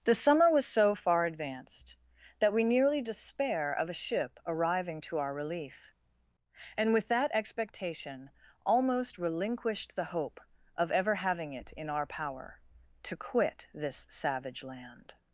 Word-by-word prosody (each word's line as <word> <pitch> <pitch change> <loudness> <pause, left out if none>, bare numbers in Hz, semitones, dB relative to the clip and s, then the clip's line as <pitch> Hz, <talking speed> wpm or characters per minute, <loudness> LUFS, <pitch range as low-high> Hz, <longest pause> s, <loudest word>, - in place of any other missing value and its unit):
The 235 - +6
summer 300 +7 +8
was 290 -5 +6
so 210 -4 +6
far 170 -3 +3
advanced, 130 - -6 0.4
that 210 -1 +4
we 225 +1 +4
nearly 265 +5 +4
despair 220 - -1
of 160 - -1
a - - -5
ship 160 - -3
arriving 170 0 -1
to 160 - -5
our 140 -1 -2
relief, 150 0 -8 0.8
and 220 +1 +3
with 225 -3 +2
that 245 +5 +2
expectation, 180 - -4 0.4
almost 250 0 +2
relinquished 200 +6 -3
the - - -1
hope - - -5 0.4
of 170 0 +1
ever 210 +3 +2
having 180 -6 -2
it 130 - -11
in 155 -1 -9
our 150 0 -1
power 140 -3 -8 0.4
to - - -6
quit - - -1
this 145 -3 -1
savage 130 -2 -2
land. 125 - -15
175 Hz, 145 wpm, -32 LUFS, 145-225 Hz, 0.8 s, summer